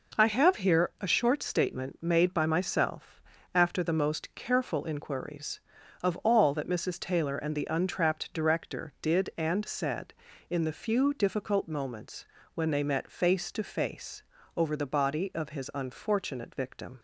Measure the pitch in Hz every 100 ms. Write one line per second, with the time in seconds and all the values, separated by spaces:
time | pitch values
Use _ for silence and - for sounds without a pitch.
0 | _ - 220 214 320 381 190 165 175 _
1 | 185 - 240 285 - - 143 131 131 -
2 | 170 170 180 180 160 160 185 - 131 -
3 | - - - - _ 180 175 - 170 160
4 | 147 156 - - - 254 254 151 - 147
5 | - 135 - - - - _ - - -
6 | 185 170 214 233 151 151 - 175 185 -
7 | - 175 147 139 151 147 - 160 185 -
8 | 160 - - 165 156 165 - - 143 _
9 | 156 175 185 - 160 190 208 - 156 117
10 | - - - - _ 175 160 - - 233
11 | 277 285 196 208 - 196 - 151 135 110
12 | - - - - - - 160 147 143 139
13 | - - 180 185 - - 202 - 131 -
14 | - - _ - - - 156 147 139 147
15 | 139 151 196 170 151 143 131 139 131 -
16 | - 202 - 127 - - 127 - 90 123